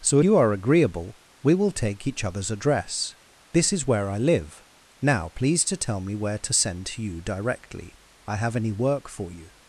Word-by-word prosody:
So, 140 - +6
you 205 +5 +6
are 110 - +6
agreeable, 105 - +1 0.2
we 150 +5 +5
will 200 0 +2
take 105 -7 -4
each 130 -4 -4
other's 100 +1 -4
address. 140 +7 -1 0.4
This 170 +4 +4
is 150 -9 -2
where 105 -6 +1
I 100 +2 -5
live; 120 - 0 0.4
now 145 +1 +2
please 155 +6 +2
to 195 - 0
tell 115 - -3
me 95 +2 -7
where 105 0 -4
to - - -5
send 95 -4 +3
to 115 - -7
you 90 -6 -8
directly 100 +8 -7 0.3
I 105 - -4
have 115 +3 -3
any 110 -2 -1
work 130 +6 -1
for 100 -4 -10
you." 85 -1 -18
115 Hz, 200 wpm, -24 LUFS, 100-140 Hz, 0.4 s, So